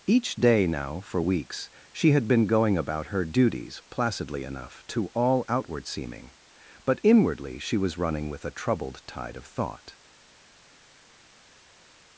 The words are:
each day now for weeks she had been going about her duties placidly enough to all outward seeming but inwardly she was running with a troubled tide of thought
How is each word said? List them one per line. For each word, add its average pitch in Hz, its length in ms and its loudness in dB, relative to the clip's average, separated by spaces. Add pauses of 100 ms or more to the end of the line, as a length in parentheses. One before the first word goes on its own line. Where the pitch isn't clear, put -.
each 240 280 2
day 117 300 6
now 76 340 -2
for 95 220 -2
weeks 85 520 -2 (220)
she 160 200 4
had 123 160 2
been 117 180 4
going 110 320 2
about 78 300 -4
her 95 160 -2
duties 82 640 0
placidly 76 540 -4
enough 65 440 -12
to 104 200 -2
all 123 400 0
outward 85 380 -4
seeming 60 460 -10 (520)
but 131 180 0
inwardly 76 560 4
she - 200 -2
was 90 180 0
running 78 320 -2
with 73 160 -8
a 82 60 -4
troubled 78 560 -4
tide 60 300 -10
of 64 80 -14
thought - 520 -8 (2250)